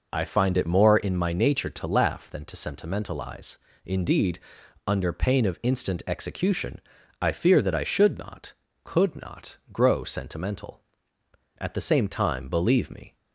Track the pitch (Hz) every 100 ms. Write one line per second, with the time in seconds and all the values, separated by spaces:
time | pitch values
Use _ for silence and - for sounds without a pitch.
0 | _ 80 80 104 95 87 82 90 107 104
1 | 101 90 85 85 123 139 76 - 80 107
2 | 98 - - 73 76 - - 71 80 98
3 | 104 76 - - - - _ _ - 95
4 | 87 170 95 80 - - - _ - 101
5 | 90 85 - 131 107 85 120 135 - 90
6 | - 85 - - 190 190 - - _ -
7 | _ _ - - 175 175 95 80 78 -
8 | 202 107 - - - _ _ _ - 170
9 | 165 - - - - - _ 104 127 78
10 | - - 67 80 92 104 - - _ _
11 | _ _ _ _ _ _ - - - 147
12 | 101 - 95 65 65 85 95 131 90 -
13 | - _ _